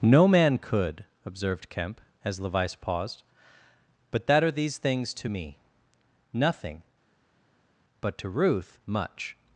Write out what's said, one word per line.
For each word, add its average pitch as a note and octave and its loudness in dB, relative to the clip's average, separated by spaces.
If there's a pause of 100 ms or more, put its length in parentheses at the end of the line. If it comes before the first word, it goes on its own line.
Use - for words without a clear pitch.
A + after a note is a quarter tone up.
"No C#3 8
man E3 6
could," F2+ -2 (200)
observed F#2+ -6
Kemp, F#2 -6 (240)
as G2 -4
Levice F#2 -2
paused. F#2 -6 (840)
"But - -4
that D3+ 4
are E3 0
these D3 -4
things B2+ -2
to - -8
me?" F2 -6 (760)
"Nothing; A2+ -2 (1160)
but G#2 -6
to G2+ -8
Ruth, A2+ -2
much. - -8 (180)